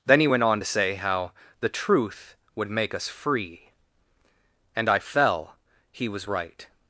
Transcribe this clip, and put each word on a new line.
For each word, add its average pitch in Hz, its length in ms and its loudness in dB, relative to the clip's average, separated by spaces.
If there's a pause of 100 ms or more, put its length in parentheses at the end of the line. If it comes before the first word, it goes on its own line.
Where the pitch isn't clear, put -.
Then 139 140 8
he 156 80 4
went 127 180 4
on 107 180 4
to 101 60 -6
say 98 300 0
how 95 360 -4 (280)
the 117 100 -2
Truth - 640 -2 (200)
would 104 140 -4
make 107 240 -4
us 92 140 -8
Free, 104 640 -6 (1040)
and 113 140 0
I 101 100 2
fell 101 580 -2 (340)
he 123 160 -6
was 101 220 -8
right. 87 400 -6 (220)